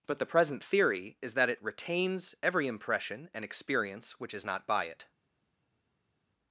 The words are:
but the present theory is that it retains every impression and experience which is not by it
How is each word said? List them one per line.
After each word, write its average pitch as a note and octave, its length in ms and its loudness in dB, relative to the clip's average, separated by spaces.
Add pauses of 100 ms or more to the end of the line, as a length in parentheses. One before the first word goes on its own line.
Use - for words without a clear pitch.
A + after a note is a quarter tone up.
but C#3+ 140 -2
the C3 60 0
present D3+ 380 4
theory A2+ 580 2
is A#2 140 -8
that B2+ 140 6
it A#2+ 120 -2
retains F3 800 -2
every E3 260 2
impression A2+ 680 -4
and A2 120 -6
experience G#2+ 760 -4
which A#2 140 -8
is G2 100 -8
not G2 240 -4
by G2+ 180 2
it E2 200 -12 (1500)